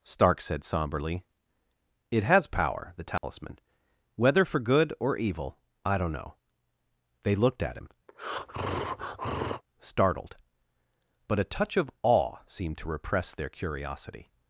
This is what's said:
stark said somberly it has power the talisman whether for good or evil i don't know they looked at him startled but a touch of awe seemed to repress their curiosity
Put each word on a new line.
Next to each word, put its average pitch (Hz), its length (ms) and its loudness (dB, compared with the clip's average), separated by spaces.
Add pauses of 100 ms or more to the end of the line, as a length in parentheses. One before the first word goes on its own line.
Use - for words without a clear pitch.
stark - 380 4
said 73 220 -4
somberly 80 600 -2 (840)
it 113 140 2
has 170 240 6
power - 500 -2
the 85 60 -10
talisman - 560 -8 (560)
whether 139 300 6
for 160 140 -2
good 139 400 4
or 131 180 0
evil 82 420 -4 (260)
i 98 120 2
don't 87 140 0
know - 240 -8 (880)
they 101 120 2
looked 113 260 2
at 62 160 -4
him - 140 -14 (1900)
startled - 580 0 (920)
but 104 120 0
a 190 60 2
touch - 320 -2
of 151 140 0 (120)
awe 107 340 4 (100)
seemed 80 320 -6
to - 100 -8
repress 85 460 -2
their 71 160 -6
curiosity 69 800 -8 (180)